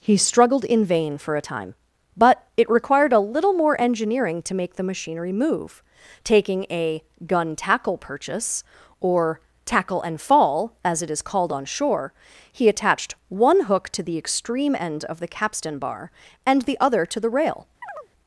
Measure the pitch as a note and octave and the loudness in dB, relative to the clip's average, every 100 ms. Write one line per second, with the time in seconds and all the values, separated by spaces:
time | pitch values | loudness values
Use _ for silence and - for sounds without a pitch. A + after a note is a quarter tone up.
0 | - G3+ - - A#3+ C#4 - A3+ G3 E3+ | 4 2 4 4 4 4 2 0 2 0
1 | D#3 D3 - D3 - B2 F#2+ - _ _ | 0 -6 -4 -4 -4 -10 -10 -16 _ _
2 | _ - A#3 A3+ _ - A3+ A#3 - C#4 | _ 4 4 4 _ 0 2 2 2 2
3 | D4 A3+ G3+ C4 G4 F#4 D4+ C#4+ A#3+ A3 | 4 4 2 0 0 2 2 2 0 0
4 | G#3+ B3 G#3 E3 - F#3 F3+ - F#3+ F#3 | -2 -2 -2 -4 -4 -4 -4 -4 -6 -6
5 | - E3 F3 G3 D#4 A#3 E2 - _ _ | -8 -8 -6 -2 -2 -2 -6 -16 _ _
6 | - - - G#3+ G3 F#3+ G3 E3+ E3 D#3 | -20 -16 2 2 4 -4 -4 -4 -2 -4
7 | _ _ E3+ F3+ E3 D#3 - A#3 - F3 | _ _ -2 0 0 -6 0 0 0 -6
8 | - C#3+ - G3 - - _ - _ _ | -8 -12 -8 -8 -6 -8 _ -20 _ _
9 | F#3 F3+ E3 D#3+ _ _ - A3+ - F#3 | 2 2 2 -2 _ _ -2 -2 0 -4
10 | E3+ D#3 - D4 F3+ D3+ A3+ _ F3+ E3 | -4 -8 4 4 6 2 -4 _ -2 -2
11 | E3 D3+ - G3+ F3 C#3 C#3 - C#4+ F3+ | -4 -8 -4 -2 -2 -4 -8 -4 0 0
12 | C3+ _ _ - _ - A3+ - G#3 D3+ | -4 _ _ -20 _ 2 2 4 0 0
13 | - - _ F#3+ B3 F#4+ A3+ F#3+ - - | -4 -16 _ 2 4 4 4 0 -2 -10
14 | E3+ E3 - - - B3 C#4+ C4+ E3+ D3+ | -6 -6 -6 -6 -4 -2 0 -2 -4 -6
15 | - E3 E3+ - G#3+ - D#3+ C#3+ B2+ A2 | -8 -10 -10 -6 -6 -4 -8 -8 -8 -8
16 | E3 _ - _ - C4+ B3 C4+ C#4 A3 | -14 _ -20 _ 0 2 0 0 2 2
17 | E3+ A3 A3+ B3 D4+ - - _ A#5 D#5+ | -2 -4 -2 0 -2 -4 -14 _ -16 -16
18 | A#4+ _ | -18 _